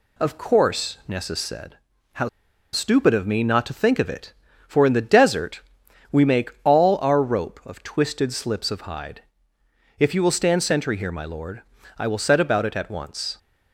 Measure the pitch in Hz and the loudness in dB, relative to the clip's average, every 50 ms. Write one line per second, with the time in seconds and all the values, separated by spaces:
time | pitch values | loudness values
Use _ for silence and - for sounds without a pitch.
0 | _ _ _ _ 156 151 - - - - 247 220 151 85 - - - - - _ | _ _ _ _ -4 -4 -4 -8 -2 2 4 4 4 2 0 -4 -8 -8 -10 _
1 | _ - 95 92 - - 82 - - - - - - - - _ _ _ _ _ | _ -8 -8 -8 -6 -8 -8 -8 -8 -8 -10 -12 -14 -18 -20 _ _ _ _ _
2 | _ _ _ - 127 120 _ _ _ _ _ _ _ _ - - - - 226 269 | _ _ _ -6 -6 -6 _ _ _ _ _ _ _ _ -8 -6 0 2 2 4
3 | - 156 117 104 90 104 107 110 117 113 113 117 120 - 143 - - 226 262 - | 6 4 4 4 0 0 0 0 2 2 2 0 0 -2 -4 0 2 2 2 2
4 | 113 85 - - - - _ _ _ _ _ _ _ _ - 147 139 135 123 120 | -2 -4 -6 -12 -12 -20 _ _ _ _ _ _ _ _ 2 4 4 6 4 2
5 | 113 - - 226 269 208 110 82 82 - - - _ _ _ _ _ _ _ _ | 2 6 6 6 6 6 2 -4 -6 -8 -12 -18 _ _ _ _ _ _ _ _
6 | _ _ - 143 143 135 131 123 120 - - _ _ 147 143 156 175 185 196 - | _ _ 2 2 4 4 2 0 0 -4 -12 _ _ 2 4 4 4 2 2 0
7 | - 139 143 143 139 120 120 101 85 - - - _ - - - _ - - - | 0 0 2 2 2 0 -2 -2 -2 -6 -10 -18 _ -18 -18 -16 _ -6 -2 -2
8 | 147 147 - - 139 127 123 - - 120 110 98 - - 107 95 - 95 82 76 | -2 -2 0 -4 -4 -4 -4 -8 -4 -4 -4 -4 -4 -8 -8 -8 -10 -12 -10 -10
9 | 73 71 69 - _ _ _ _ _ _ _ _ _ _ _ _ _ _ _ _ | -12 -14 -16 -18 _ _ _ _ _ _ _ _ _ _ _ _ _ _ _ _
10 | 147 143 - 190 175 180 170 - - 175 170 180 - - 165 151 147 139 113 92 | 0 0 2 0 0 0 0 0 0 0 0 0 0 0 -2 -2 -2 -4 -6 -6
11 | 98 90 85 78 76 80 82 78 80 85 98 113 _ _ _ _ - - _ - | -6 -8 -8 -8 -10 -10 -10 -10 -10 -12 -12 -14 _ _ _ _ -20 -20 _ -6
12 | 107 117 107 104 - - 143 151 175 135 117 104 107 107 - 98 90 - 107 82 | -4 -4 -4 -4 2 2 2 2 2 0 0 -2 -2 -2 -6 -6 -8 -6 -8 -10
13 | 73 78 - - - - - _ _ _ _ _ _ _ | -10 -10 -12 -10 -10 -10 -12 _ _ _ _ _ _ _